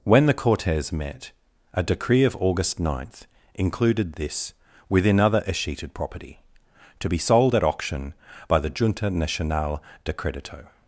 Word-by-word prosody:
When 140 - +7
the 145 - +6
Cortes 100 - 0
met, 75 -3 -7 0.4
a - - +1
decree 125 +2 +3
of 130 - +3
August 95 -1 0
ninth 75 -6 -5 0.3
included 110 -1 0
this 75 -1 -5 0.3
within 100 +2 +5
other 105 +1 +4
escheated - - -4
property, - - -10 0.6
to - - -3
be 85 - -1
sold 115 +9 +5
at 115 - +4
auction 70 -2 -2 0.3
by 80 -2 +4
the 80 - -4
Junta 110 -2 0
nacional 80 -3 -2 0.2
de - - -3
Credito. - - -8
90 Hz, 145 wpm, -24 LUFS, 75-110 Hz, 0.6 s, When